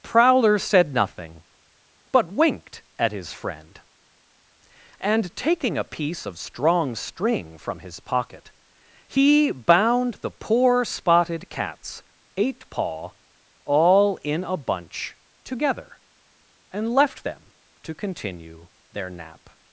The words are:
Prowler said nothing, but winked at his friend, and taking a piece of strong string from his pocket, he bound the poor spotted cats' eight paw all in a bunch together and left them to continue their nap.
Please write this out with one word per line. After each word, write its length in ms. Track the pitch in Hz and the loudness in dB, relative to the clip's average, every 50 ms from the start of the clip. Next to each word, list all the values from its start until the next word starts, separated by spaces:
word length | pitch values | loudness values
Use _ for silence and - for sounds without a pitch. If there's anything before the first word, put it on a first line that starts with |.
Prowler 560 | - - - 226 233 254 254 262 233 214 208 | -16 2 4 6 6 6 6 6 4 4 2
said 360 | 196 - - - 185 175 151 135 | 2 0 4 4 4 4 4 2
nothing, 500 | 123 104 - - - 85 80 82 80 _ _ _ _ _ _ _ _ _ _ _ _ _ _ | 0 0 0 -2 -12 -14 -14 -14 -20 _ _ _ _ _ _ _ _ _ _ _ _ _ _
but 200 | - 247 196 160 | 2 2 2 2
winked 520 | 196 233 320 311 123 85 _ - - - _ _ _ - | 0 2 2 2 0 -4 _ -18 -20 -20 _ _ _ -2
at 120 | 123 110 | -2 0
his 220 | 107 98 87 - - | 0 -4 -8 -10 -12
friend, 460 | - - 101 80 76 76 80 98 - _ _ _ _ _ _ _ _ _ _ _ _ _ _ _ _ _ _ _ - - - - _ | -8 -8 -8 -8 -8 -16 -20 -20 -20 _ _ _ _ _ _ _ _ _ _ _ _ _ _ _ _ _ _ _ -20 -20 -20 -16 _
and 360 | - 208 214 226 190 175 _ | -2 0 0 0 -2 -4 _
taking 420 | - - 302 349 - - 220 156 | -4 0 0 0 0 0 -2 -2
a 60 | 117 104 | -2 -4
piece 420 | - - - 151 147 175 - - | -4 -6 -6 -4 -4 -4 -6 -8
of 120 | 101 87 | -10 -10
strong 580 | - - - - - 127 160 175 180 156 135 117 | -10 -14 -14 -8 0 2 2 2 2 0 -2 -4
string 640 | - - - - - 185 233 240 127 85 80 82 | -6 -10 -12 -8 -4 -2 -2 -2 -2 -4 -8 -16
from 220 | 82 - - 95 82 | -10 -8 -8 -8 -8
his 200 | 78 90 90 - | -10 -14 -14 -14
pocket, 520 | _ - 127 127 120 _ - 78 _ - _ _ _ _ _ _ _ _ _ _ _ | _ -2 -2 -2 -2 _ -14 -20 _ -20 _ _ _ _ _ _ _ _ _ _ _
he 440 | _ - 269 269 285 294 294 302 277 | _ 0 4 4 6 6 4 4 2
bound 640 | 180 131 113 - 170 180 214 226 240 247 247 247 - | -2 -2 2 4 4 4 4 2 2 0 -2 -4 -6
the 160 | - - 104 | -6 -10 -10
poor 540 | - _ - - 214 247 254 254 247 247 240 | -10 _ -2 0 2 4 4 4 4 2 0
spotted 640 | - - - _ 180 170 170 170 - 170 160 - _ | -4 -6 -4 _ 4 4 4 4 2 -4 -8 -8 _
cats' 540 | - - 110 87 78 _ - - - - _ _ _ _ _ _ _ | -6 -4 -4 -4 -6 _ -16 -16 -16 -16 _ _ _ _ _ _ _
eight 320 | - 131 135 127 _ - _ | -2 -2 -2 -2 _ -18 _
paw 420 | - - 101 87 80 78 82 95 - _ _ _ _ _ _ _ _ _ _ | -6 -4 -4 -4 -4 -8 -10 -12 -14 _ _ _ _ _ _ _ _ _ _
all 520 | - 143 151 165 175 185 196 202 202 190 - - | 0 2 4 6 6 6 6 6 4 0 -2 -4
in 200 | 147 147 165 185 | -4 -2 -2 -2
a 140 | - - | -4 -6
bunch 600 | 151 123 - 98 87 85 85 - - - - - _ _ _ _ _ _ | -4 -2 -2 -4 -4 -4 -12 -12 -12 -12 -12 -12 _ _ _ _ _ _
together 560 | - 262 226 294 285 - 90 78 - - _ _ _ _ _ _ _ _ _ _ _ _ _ _ _ | -10 -6 -2 -2 -2 -2 -4 -8 -16 -20 _ _ _ _ _ _ _ _ _ _ _ _ _ _ _
and 220 | - 202 220 226 240 | -8 -4 -4 0 4
left 320 | 262 294 269 - - | 2 2 2 0 -8
them 300 | - - 76 69 _ - _ _ _ _ _ _ | -8 -8 -8 -8 _ -20 _ _ _ _ _ _
to 120 | - - 156 | -12 -12 -8
continue 720 | - - 196 180 - - 98 90 85 82 82 82 82 85 - _ _ _ _ | -6 -6 -6 -6 -6 -6 -8 -8 -8 -12 -14 -16 -18 -20 -20 _ _ _ _
their 180 | - 104 95 92 | -10 -8 -8 -8
nap. 400 | 90 87 82 80 80 _ _ - _ _ _ _ | -10 -12 -14 -16 -18 _ _ -20 _ _ _ _